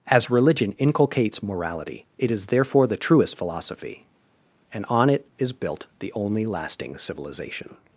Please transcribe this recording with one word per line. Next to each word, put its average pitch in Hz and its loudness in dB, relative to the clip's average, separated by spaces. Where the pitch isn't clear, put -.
As 123 4
Religion 123 4
inculcates 135 0
morality, 85 -6
it 120 0
is 104 -2
therefore 131 4
the 107 -2
truest - 2
philosophy, - -8
and 104 -8
on 120 4
it 143 0
is 123 -2
built 80 -8
the - -8
only 107 -2
lasting 78 -6
civilization. - -8